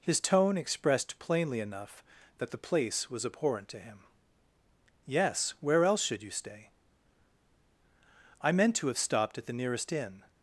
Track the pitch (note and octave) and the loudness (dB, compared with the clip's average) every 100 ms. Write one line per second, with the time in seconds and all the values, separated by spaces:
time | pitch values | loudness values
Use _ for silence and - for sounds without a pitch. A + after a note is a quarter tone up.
0 | - D#3 - F#3+ G3 F#3+ D3 - D3+ C3 | 0 0 4 4 4 0 -4 0 2 2
1 | - - - E3+ D#3+ A#2+ G#2 G2 G#2 - | 0 -12 -2 0 0 -2 -4 -8 -14 -18
2 | _ - - _ A#2+ B2 - E3+ A2+ - | _ -20 -20 _ -8 -8 -2 0 0 -4
3 | - A#2+ A#2 - D3+ A2 G2 G#2+ F#2 G#2 | -6 -6 -6 -2 -2 -2 -6 -16 -16 -20
4 | _ _ _ _ _ _ _ _ _ _ | _ _ _ _ _ _ _ _ _ _
5 | - C#3 F#3 - - - C#3+ D#3+ F3+ G#3 | -4 0 0 0 -6 -4 2 4 6 4
6 | - G#2 G#2 - - G#2 A2 _ _ _ | 0 -4 -6 -10 -10 -16 -20 _ _ _
7 | _ _ _ _ _ _ _ _ _ _ | _ _ _ _ _ _ _ _ _ _
8 | _ _ - _ D3 F3+ A3 A3+ C#3 A#2 | _ _ -20 _ 2 4 4 4 -2 -2
9 | - A#2 A2 - - A#2+ B2+ B2 - D#3+ | 0 0 0 -4 -8 -4 -2 -4 -4 -6
10 | G#2+ F#2+ _ _ | -6 -12 _ _